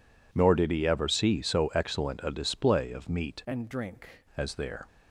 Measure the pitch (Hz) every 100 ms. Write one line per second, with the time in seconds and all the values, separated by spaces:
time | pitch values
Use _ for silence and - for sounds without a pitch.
0 | _ - _ - 92 87 82 80 80 82
1 | 71 - 107 90 - 90 78 82 - -
2 | 71 67 80 73 71 - 131 90 64 64
3 | - 87 76 - - 123 113 131 104 -
4 | - - _ - 71 - 67 57 - -
5 | _